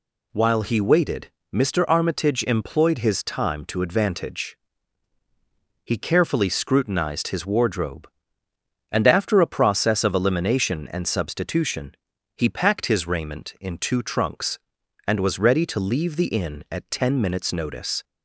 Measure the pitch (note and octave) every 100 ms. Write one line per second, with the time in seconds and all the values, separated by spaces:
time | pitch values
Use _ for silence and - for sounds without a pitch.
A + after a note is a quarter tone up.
0 | _ _ _ G#2 A2+ A2+ G2 A2+ G2+ D#3+
1 | D3+ D2 - _ _ G#2 C#3 F3 F3 E3
2 | E3+ - D3+ C3 A2 A2+ - D#3 E3 C#3+
3 | A2 G2 - - G#2 D2+ D2+ F#2 F2+ G2+
4 | G#2 F2+ C#2 E2 - - _ _ _ _
5 | _ _ _ _ _ _ _ _ - A#2
6 | - F3 E3+ B2+ G2 - - C3+ B2+ F#2
7 | D#2 D2 - F2+ F2 G#2+ A#2+ F#2 D2+ D2
8 | - _ _ _ _ _ _ _ _ A2
9 | A2 F#3 - G3+ E3 - A#2 G2 A2+ G#2+
10 | G#2+ F#2 F#2+ F2+ F2+ B2+ - E2 D2 F2+
11 | E2+ F#2+ E2 - F#2 E3 D#3 - C#2+ _
12 | _ _ _ - A#2+ - F#3 G#3 - G#2
13 | E2 F2 D2+ D2 - - F#2+ E2+ - B2
14 | - - E2+ - - - _ _ _ _
15 | - G#2 F#2+ F2+ A2 C#3 E3 G#2+ F#2+ B2+
16 | E3+ D3+ F3+ A2 E2 D2 - F2+ - -
17 | B2+ C#3 G2 F#2 - F2 D#2 C2 - -
18 | - _